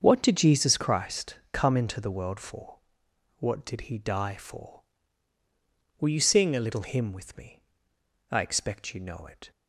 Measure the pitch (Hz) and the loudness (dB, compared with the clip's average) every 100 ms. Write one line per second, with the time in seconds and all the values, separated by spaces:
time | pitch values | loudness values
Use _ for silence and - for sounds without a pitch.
0 | - 254 - 185 160 139 - - - 95 | 8 8 6 6 6 6 4 2 2 0
1 | - - - - _ - 139 127 117 - | -2 -10 -10 -16 _ 0 4 4 0 -4
2 | 101 95 90 98 - - - - _ _ | -6 -4 -6 -6 -10 -14 -16 -20 _ _
3 | _ _ _ _ 120 117 - 117 - 113 | _ _ _ _ -2 -2 -6 -10 -6 -6
4 | 107 98 101 98 - - - - _ _ | -2 -2 -2 -6 -14 -14 -16 -20 _ _
5 | _ _ _ _ _ _ _ _ _ _ | _ _ _ _ _ _ _ _ _ _
6 | 151 156 - 208 185 131 113 110 92 127 | 0 2 2 2 0 0 -2 -4 -4 -2
7 | 110 92 - - - - _ _ _ _ | -2 -6 -14 -18 -20 -20 _ _ _ _
8 | _ _ _ 113 90 - - 101 - 98 | _ _ _ -4 -2 -4 -4 -8 -10 -10
9 | 90 85 78 - - _ | -10 -12 -14 -20 -20 _